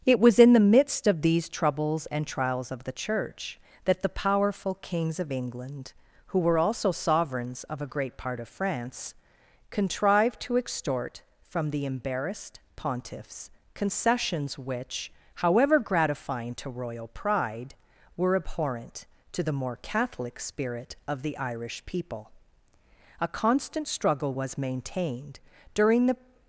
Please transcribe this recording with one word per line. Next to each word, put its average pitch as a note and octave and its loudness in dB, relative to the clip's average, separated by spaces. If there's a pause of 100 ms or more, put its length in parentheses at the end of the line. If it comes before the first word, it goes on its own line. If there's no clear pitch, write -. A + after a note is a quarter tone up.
It B3 6
was A3+ 8
in A#3+ 12
the A#3 8
midst A3 6
of F3+ 4
these E3 2
troubles D3+ 0
and D3+ -4
trials B2+ -4
of B2 -10
the C3+ -6
Church - -6 (260)
that F#3 2
the F#3+ 0
powerful G3+ 0
Kings D#3+ -4
of D#3 -4
England, B2+ -8 (340)
who F#3+ 0
were E3 4
also F#3 2
sovereigns C3 0
of C#3+ -8
a C#3+ -6
great C3+ -6
part B2+ -6
of A#2 -12
France, C3 -6 (560)
contrived G#3 2
to A#3+ -2
extort C3+ -4 (220)
from D#3 -4
the C#3+ -2
embarrassed C3 -6 (160)
pontiffs - -8 (220)
concessions F#3+ -2
which, B2+ -8 (240)
however C4 4
gratifying D3 -2
to - -10
royal A#2+ -8
pride, C3 -4 (420)
were F#3 2
abhorrent C3+ -4 (260)
to F3 -4
the D3 0
more B2+ -4
Catholic - -4
spirit A#2+ -6 (120)
of C#3+ -4
the D3 -4
Irish A#2 -6
people. A2+ -8 (920)
A E3+ -2
constant C#4 0
struggle D3 0
was C3+ -6
maintained C3+ -6 (320)
during A#3 4
the B3+ 2 (320)